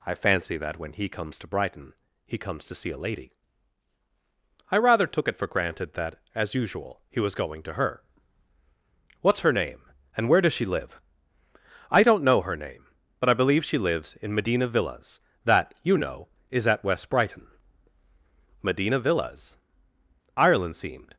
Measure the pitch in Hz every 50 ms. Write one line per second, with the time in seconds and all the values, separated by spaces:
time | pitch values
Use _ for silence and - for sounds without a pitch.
0 | _ 87 90 - - 104 98 90 - - 85 76 76 76 73 76 78 76 78 -
1 | 104 95 - - 82 78 76 - - 80 95 98 101 92 - 80 69 65 _ _
2 | _ _ _ _ _ _ - 110 - 104 85 76 - - 90 - - 87 73 69
3 | 82 107 110 - 64 - _ _ _ _ _ _ _ _ _ _ _ _ _ _
4 | _ _ _ _ _ _ _ _ _ _ _ _ _ _ 185 208 233 247 233 202
5 | 190 - - 160 - - 107 - 101 - - 95 87 85 82 - 92 82 - -
6 | 82 82 - _ _ _ _ 113 107 104 - 127 120 95 - 80 73 64 - _
7 | _ _ - 120 104 101 - - 98 78 78 80 78 82 78 - 139 90 - -
8 | _ _ _ _ _ _ _ _ _ _ _ _ _ _ _ _ _ _ _ _
9 | _ _ - _ - 185 202 - - 165 127 101 85 69 64 - _ _ _ _
10 | _ _ _ - 113 120 156 190 180 165 - - 117 95 90 80 67 - - -
11 | _ _ _ _ _ _ _ _ _ _ _ _ _ _ - - - _ - 170
12 | 220 240 220 190 143 131 127 104 82 92 87 76 76 69 64 - _ _ _ _
13 | _ _ _ _ - 123 123 113 127 135 143 156 151 - - 135 101 87 82 80
14 | 78 - - - - 101 107 107 98 117 120 123 127 123 117 117 90 69 60 -
15 | - - - - _ _ _ _ _ 113 110 92 85 - - _ _ 170 196 -
16 | - - 65 - - _ _ _ _ _ 127 123 107 113 107 - - 98 92 -
17 | - _ - 127 113 98 - - - _ _ _ _ _ _ _ _ _ _ _
18 | _ _ _ _ _ _ _ _ _ _ _ _ - 98 90 - 95 107 131 131
19 | 113 139 170 156 69 58 65 71 - - - _ _ _ _ _ _ _ _ _
20 | _ _ _ _ _ _ _ - 151 180 160 104 90 85 80 - - 82 67 -
21 | - _ -